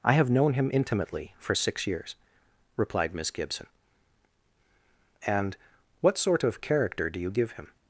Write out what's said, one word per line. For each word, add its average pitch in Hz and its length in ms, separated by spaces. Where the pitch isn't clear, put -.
"I 123 100
have 143 160
known 135 240
him 135 180
intimately 101 640
for - 180
six - 340
years," - 280
replied 87 380
Miss 80 160
Gibson. - 380
"And 98 300
what 190 180
sort 175 260
of 117 180
character 104 480
do 87 100
you 90 100
give 113 220
him?" - 180